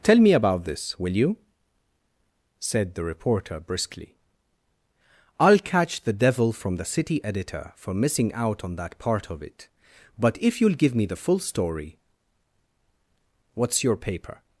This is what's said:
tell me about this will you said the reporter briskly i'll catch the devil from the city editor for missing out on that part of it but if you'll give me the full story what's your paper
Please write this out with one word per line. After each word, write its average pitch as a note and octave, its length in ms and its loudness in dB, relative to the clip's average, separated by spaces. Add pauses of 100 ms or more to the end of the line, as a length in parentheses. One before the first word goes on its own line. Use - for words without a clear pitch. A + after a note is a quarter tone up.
tell A3 140 8
me G#3+ 160 8
about F#2+ 320 2
this - 340 -10
will F2+ 160 -2
you C#3+ 220 2 (1200)
said G2 360 -4
the F2 80 -6
reporter E2+ 560 -4
briskly - 560 -10 (1200)
i'll G3+ 200 8
catch F3 440 -2
the A2+ 100 -2
devil A#2 400 2
from F#2 240 -4
the E2+ 80 -6
city - 380 -4
editor F#2+ 520 -8
for - 180 -10
missing A#2 400 0
out A2+ 300 -4
on F2+ 120 -8
that E2+ 240 -10
part A2 300 -4
of D#2 120 -10
it - 260 -18 (500)
but A#2 240 0
if A#3 180 2
you'll G#3+ 160 4
give C3 200 2
me A2 100 2
the F#2 100 -8
full F#3 240 0
story D#2+ 600 -6 (1500)
what's - 300 -2
your A2+ 140 2
paper - 440 -10 (180)